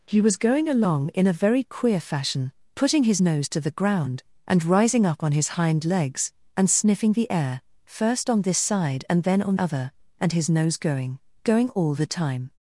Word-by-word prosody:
He 210 +1 +2
was 215 -2 +3
going 265 +9 +1
along 180 - +1
in 185 +2 +2
a 190 - +3
very 205 +10 +2
queer 235 -4 -1
fashion, 140 -3 -4 0.2
putting 280 0 +2
his 215 -4 +3
nose 155 -6 +1
to 165 - -3
the 155 -1 -5
ground, 175 -11 -2 0.2
and 180 -3 +2
rising 215 +5 +4
up 165 -2 -2
on 155 -2 0
his 150 -1 +1
hind 160 -2 -1
legs, 165 -6 -1 0.3
and 190 -1 +3
sniffing 215 +2 +4
the 230 0 -1
air, 130 -7 -3 0.2
first 240 +3 -2
on 220 -4 +2
this 185 -3 0
side 165 - 0
and 175 -1 +2
then 190 +2 +2
on 200 -1 -1
other, 145 -8 -3 0.3
and 180 -3 0
his 170 -1 -1
nose 160 -1 +2
going, 135 -5 -4 0.2
going 235 +2 +2
all 170 - -1
the 155 +2 -2
time. 135 -6 -5
180 Hz, 200 wpm, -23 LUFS, 150-210 Hz, 0.3 s, rising